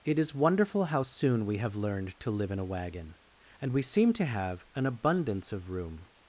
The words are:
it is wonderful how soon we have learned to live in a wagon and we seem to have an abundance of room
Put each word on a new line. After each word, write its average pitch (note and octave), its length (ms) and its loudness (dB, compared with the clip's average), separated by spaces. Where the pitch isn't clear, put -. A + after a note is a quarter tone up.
it D3+ 140 2
is D#3 160 2
wonderful F#3 520 4
how D3 180 2
soon B2 420 2
we G#2 140 0
have G#2 180 -2
learned G2 440 -2
to - 100 -4
live G#2 220 0
in G2 80 -2
a F#2+ 40 -2
wagon F2+ 540 -8
and C3+ 140 -4
we C#3 80 2
seem A3+ 320 4
to G#3+ 100 -2
have F#2+ 400 -4
an C3 120 0
abundance C3 640 0
of F#2 160 -8
room E2+ 380 -8